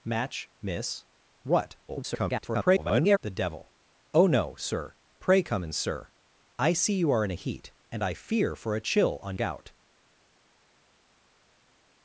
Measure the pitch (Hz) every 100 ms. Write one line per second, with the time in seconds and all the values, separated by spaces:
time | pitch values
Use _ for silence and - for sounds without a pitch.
0 | 113 113 127 - - _ 101 85 - -
1 | _ _ _ _ 123 156 82 - - -
2 | - - 95 117 - 110 180 190 - 120
3 | 175 196 107 95 90 80 - _ _ _
4 | _ 156 185 127 76 67 - 90 71 _
5 | _ _ - 190 - 104 82 - - 73
6 | - _ _ _ _ - 135 170 - 196
7 | 160 120 104 85 139 80 - _ _ 110
8 | 98 87 - 226 131 76 113 107 - 208
9 | 143 73 98 95 107 73 - _ _ _
10 | _ _ _ _ _ _ _ _ _ _
11 | _ _ _ _ _ _ _ _ _ _